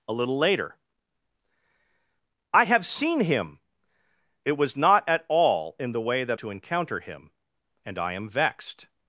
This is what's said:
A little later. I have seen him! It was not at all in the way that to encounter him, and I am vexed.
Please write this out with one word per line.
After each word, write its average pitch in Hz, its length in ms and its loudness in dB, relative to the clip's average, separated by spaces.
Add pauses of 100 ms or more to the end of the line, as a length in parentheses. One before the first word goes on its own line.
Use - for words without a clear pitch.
A 110 60 -4
little 123 240 -2
later. 147 400 0 (1800)
I 226 120 6
have 202 200 2
seen 320 360 0
him! 107 380 0 (840)
It 143 100 0
was 139 220 0
not 180 320 4
at 165 200 0
all 117 520 2
in 123 120 -4
the 117 100 -2
way 123 220 0
that 120 160 -4
to 107 140 -10
encounter 131 480 -6
him, 78 320 -14 (540)
and 95 120 -10
I 87 160 -4
am 104 160 -10
vexed. - 580 -6 (220)